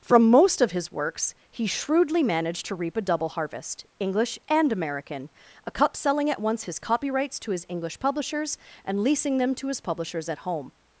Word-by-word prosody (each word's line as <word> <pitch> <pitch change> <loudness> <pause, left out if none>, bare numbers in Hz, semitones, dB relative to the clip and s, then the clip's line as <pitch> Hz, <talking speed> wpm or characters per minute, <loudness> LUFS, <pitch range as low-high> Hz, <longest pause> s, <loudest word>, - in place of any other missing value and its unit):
From 230 -2 +7
most 325 +8 +8
of 245 - +5
his 175 -1 -4
works - - -2 0.2
he 230 -3 -3
shrewdly 315 - +3
managed 165 - -1
to 200 - -4
reap 175 +2 -5
a - - +1
double 170 -5 0
harvest, 160 -2 -6
English 210 +4 -1
and 310 -2 +4
American; 145 -6 -5 0.4
a - - -7
cup - - +2
selling 290 0 +1
at 290 - -2
once 220 +1 -1
his 175 -6 -6
copyrights 270 +3 -1
to 220 - -6
his 180 -2 -3
English 170 -2 -6
publishers, 295 +2 -2 0.3
and 195 +1 -2
leasing 280 +2 +2
them 255 0 +2
to 270 - -6
his 275 -2 -2
publishers 165 -1 -5
at 160 -3 -5
home. 160 -7 -5
220 Hz, 190 wpm, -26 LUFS, 170-275 Hz, 0.4 s, most